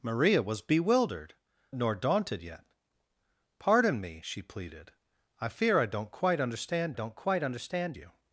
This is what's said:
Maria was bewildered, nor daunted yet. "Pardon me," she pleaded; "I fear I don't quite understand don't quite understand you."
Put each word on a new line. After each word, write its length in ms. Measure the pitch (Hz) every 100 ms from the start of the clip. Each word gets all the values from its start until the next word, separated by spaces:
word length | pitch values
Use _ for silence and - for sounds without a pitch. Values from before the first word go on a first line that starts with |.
Maria 400 | 120 113 170 185
was 200 | 98 110
bewildered, 720 | - 160 170 254 214 85 78 - _ _ _
nor 200 | 127 120
daunted 460 | 101 127 196 196 95
yet. 240 | 85 80 _ _ _ _ _ _ _ _ _ _
"Pardon 400 | - 226 226 123
me," 200 | 90 80
she 180 | - 101
pleaded; 500 | - 104 85 78 76 _ _ _ _ _
"I 100 | 117
fear 300 | - 226 185
I 60 |
don't 260 | 110 104 107
quite 280 | - 185 165
understand 580 | 123 117 - 170 170
don't 240 | 120 113 -
quite 260 | 196 190
understand 560 | 143 123 - 180 175 139
you." 140 | 92 _ _